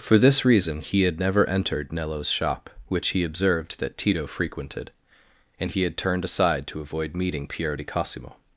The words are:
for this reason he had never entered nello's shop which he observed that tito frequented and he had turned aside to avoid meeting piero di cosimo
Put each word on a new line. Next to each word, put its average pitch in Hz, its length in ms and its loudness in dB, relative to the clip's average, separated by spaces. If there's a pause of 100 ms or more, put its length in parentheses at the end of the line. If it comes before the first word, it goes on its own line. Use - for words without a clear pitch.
for - 160 6
this 127 260 6
reason 90 380 4
he 98 220 2
had 85 160 0
never 95 280 4
entered 80 460 -2
nello's 78 360 -4
shop - 420 -2 (160)
which 90 220 -2
he 90 140 0
observed 82 560 0
that - 200 -6
tito 85 260 0
frequented - 640 -6 (720)
and 85 100 -4
he 92 140 0
had 85 160 -2
turned 92 260 -2
aside 82 440 0
to 78 120 -8
avoid 78 340 -6
meeting 85 320 -4
piero 78 300 -6
di 73 100 -8
cosimo - 540 -4 (180)